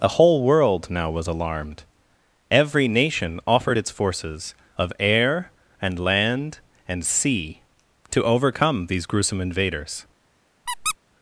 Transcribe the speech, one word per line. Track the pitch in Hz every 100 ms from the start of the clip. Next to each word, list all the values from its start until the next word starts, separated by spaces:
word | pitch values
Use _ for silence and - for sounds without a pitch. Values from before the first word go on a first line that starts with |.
A | 113
whole | - 170 156
world | 127 156 131 90 -
now | 90 80
was | 82 82
alarmed. | 82 82 78 76 76 - _ _ _ _ _ _
Every | 120 147 147 131
nation | 113 151 - 85 82
offered | - 120 - 113
its | -
forces | - 101 - 80 76 - - _ -
of | 90 -
air | 101 110 123 165 180 _ _ _
and | 95 87
land | 90 98 110 127 151 - _ _ -
and | 90
sea | 80 - 143 113 80 - _ _ _ _ _
to | -
overcome | 117 120 135 - 156 123 85
these | 92 -
gruesome | 104 98 98
invaders. | 92 90 95 80 76 - - _ _ _ _ _ - 960 1077 - _ _